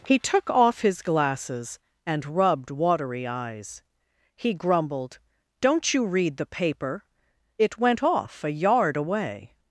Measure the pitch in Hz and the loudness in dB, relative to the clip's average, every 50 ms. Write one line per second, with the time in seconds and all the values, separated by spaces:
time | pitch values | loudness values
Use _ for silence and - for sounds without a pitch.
0 | - - 262 254 - - - 392 - - - 262 240 233 233 - - 208 185 - | 2 2 2 2 2 2 0 0 0 2 4 4 4 4 2 2 0 0 0 0
1 | - 185 160 156 147 139 135 127 - - 131 120 120 - - _ _ _ _ _ | -4 0 0 2 2 0 -2 -4 -8 -8 -8 -8 -8 -12 -14 _ _ _ _ _
2 | _ 170 156 151 139 143 151 180 190 185 165 139 127 - 143 139 165 175 175 156 | _ -4 -4 -4 -4 -4 0 2 2 2 2 0 -4 -10 -4 -2 2 2 2 0
3 | 143 127 123 127 127 120 120 127 123 117 110 107 101 - - - _ _ _ _ | -2 -6 -6 -6 -6 -6 -6 -6 -6 -8 -10 -12 -14 -16 -18 -20 _ _ _ _
4 | _ _ _ _ _ _ _ _ - 240 202 156 - 180 180 170 160 147 143 135 | _ _ _ _ _ _ _ _ -2 -2 -2 0 2 2 4 4 2 0 -4 -6
5 | 127 127 - - _ _ _ _ _ _ _ _ - 262 311 330 - - - 269 | -8 -8 -12 -20 _ _ _ _ _ _ _ _ 2 2 2 2 0 0 0 0
6 | 240 196 175 190 180 165 139 - 151 _ - - 185 160 143 _ 147 131 147 208 | 0 2 2 2 0 0 -2 -4 -8 _ -4 -2 -2 -2 -2 _ -6 -6 -6 -8
7 | _ _ _ _ _ _ _ _ _ _ _ - 220 208 - - 240 247 240 226 | _ _ _ _ _ _ _ _ _ _ _ 0 0 0 2 2 2 2 2 4
8 | 269 320 359 - - 113 - - - 151 151 151 170 196 233 254 202 156 139 147 | 2 2 2 2 -2 -4 -12 -6 -6 -6 -4 0 2 4 4 4 2 2 0 -2
9 | 147 160 196 214 196 120 101 101 101 - _ _ _ _ | -2 -2 -4 -4 -4 -6 -8 -10 -14 -20 _ _ _ _